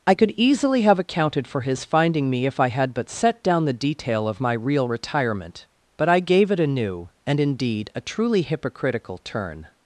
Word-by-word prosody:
I 190 - +7
could 215 +2 +4
easily 265 +2 +3
have 205 -3 +6
accounted 155 -7 -1
for 140 +1 -4
his 130 +1 -3
finding 160 -3 +2
me 125 0 -1
if 135 -1 -3
I 130 -2 +4
had 130 +1 -1
but 120 -1 -6
set 230 0 0
down 170 -4 +2
the 140 - 0
detail 120 -5 -2
of 110 +4 -5
my 120 -2 +1
real 130 +3 0
retirement; 115 - -4 0.3
but 155 - +1
I 175 +1 +6
gave 185 +3 +4
it 205 -3 +1
a 160 - +3
new, 100 -10 -4 0.2
and 145 +1 +1
indeed 125 -7 -2
a 125 - -7
truly 215 - 0
hypocritical 125 - -5
turn. 80 -8 -8
140 Hz, 200 wpm, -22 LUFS, 120-175 Hz, 0.3 s, I